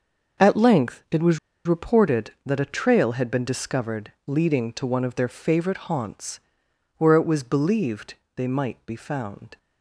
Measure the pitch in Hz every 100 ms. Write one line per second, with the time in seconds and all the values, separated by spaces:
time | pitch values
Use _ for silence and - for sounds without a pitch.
0 | _ _ _ _ 202 - 240 185 120 -
1 | _ 160 170 160 _ _ 170 170 - 233
2 | 185 117 110 _ - 135 139 - 247 233
3 | 117 117 120 127 123 127 - 135 113 110
4 | 104 _ - 143 170 139 113 - 131 127
5 | 127 - 123 - - 165 175 190 - 151
6 | 104 - - - _ _ _ _ _ _
7 | 160 160 165 156 123 143 151 220 143 107
8 | - - _ - 127 135 131 - - 113
9 | - 143 107 98 117 - _ _